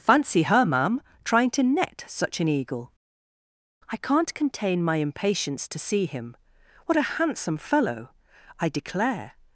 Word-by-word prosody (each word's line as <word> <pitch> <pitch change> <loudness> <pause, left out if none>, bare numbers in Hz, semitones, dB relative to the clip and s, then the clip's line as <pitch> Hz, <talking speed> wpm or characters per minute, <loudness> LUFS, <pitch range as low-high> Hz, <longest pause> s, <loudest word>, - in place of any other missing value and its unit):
Fancy 265 - +5
her, 245 +10 +6
ma'am, 135 - +2 0.2
trying 235 +2 +4
to 275 +2 +2
net 290 +8 +1
such - - -3
an 170 - +1
eagle! 130 -4 -3 1.0
I 225 - -4
can't 305 +8 +1
contain 205 - -1
my 160 -1 +1
impatience 150 -1 -1
to - - -8
see 195 +4 -1
him; 120 -5 -10 0.5
what 330 -2 +3
a 305 +2 +1
handsome 225 - -2
fellow, 130 - 0 0.5
I 170 - +1
declare 180 - -3
190 Hz, 145 wpm, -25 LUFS, -, 1.0 s, her